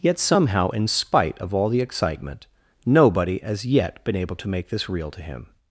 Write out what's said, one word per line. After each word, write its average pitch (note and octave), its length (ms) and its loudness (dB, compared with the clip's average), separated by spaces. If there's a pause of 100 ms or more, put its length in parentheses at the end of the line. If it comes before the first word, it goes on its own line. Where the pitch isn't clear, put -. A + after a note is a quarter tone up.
Yet F3 160 2
somehow, G#2 520 2
in A2 180 -2
spite - 500 0
of F#2+ 160 -8
all G2+ 160 0
the A#2+ 100 0
excitement, D2 680 -6 (380)
nobody G2 560 4
as G#2+ 240 -6
yet B2 380 0
been A2 120 -2
able F#2 220 -4
to - 100 -8
make F#2 220 -4
this - 200 -6
real E2 220 -4
to F2+ 100 -14
him. D2 300 -12 (200)